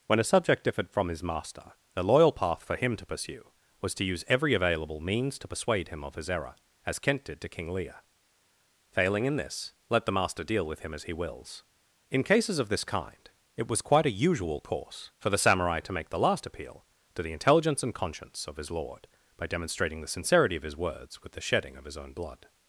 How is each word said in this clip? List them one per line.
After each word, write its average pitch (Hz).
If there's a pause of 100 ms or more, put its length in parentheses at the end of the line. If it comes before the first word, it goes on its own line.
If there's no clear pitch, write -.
When 110
a 113
subject 170
differed 104
from 98
his 82
master, 78 (220)
the 90
loyal 139
path 85
for -
him 120
to -
pursue - (300)
was 95
to -
use 92
every 135
available 80
means 110
to -
persuade 101
him 76
of 71
his 85
error, 80 (300)
as 85
Kent 139
did 73
to 95
King 82
Lear. 90 (880)
Failing 101
in 143
this, - (160)
let 117
the 110
master 92
deal 101
with 78
him 80
as 76
he 90
wills. 78 (460)
In 131
cases 202
of 110
this 101
kind, - (260)
it 117
was 113
quite 151
a 139
usual 98
course -
for -
the 98
samurai 90
to -
make 82
the 82
last 165
appeal - (300)
to 90
the 80
intelligence 147
and 117
conscience -
of 73
his 76
lord 73 (300)
by 95
demonstrating 82
the 73
sincerity 117
of 73
his 76
words 76
with -
the -
shedding 73
of 65
his 76
own 69
blood. 78 (200)